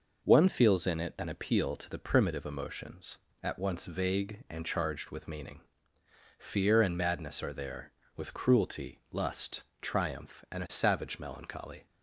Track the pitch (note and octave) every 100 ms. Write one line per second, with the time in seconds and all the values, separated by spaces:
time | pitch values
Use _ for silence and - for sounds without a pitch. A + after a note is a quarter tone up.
0 | _ _ - B2 F#3 - A#2 F#2 F#2 E2
1 | E2 - E2 D#2 - A2+ D2 D2 - -
2 | - C3+ F#2+ D2+ D2 C#2+ C#2 - - -
3 | - - _ _ F2+ - F#2+ F2 - F2
4 | F#2 F#2+ G2+ G#2 - D#2+ D#2+ - D#2+ D2+
5 | - C#2 - D2+ C#2 - _ _ _ _
6 | _ _ - _ - G2+ G2 A2+ G2 F2
7 | F2 D#2+ D2 - D2+ C#2+ C#2 C2 - _
8 | _ - D#2 - - B2 F2+ - C2+ -
9 | _ G2 E2 - - - - _ - G2+
10 | E2+ C#2 D2+ - - F#2 F2+ - G#2+ F#2
11 | E2 - C#2+ C2+ C#2+ - - D2 _ _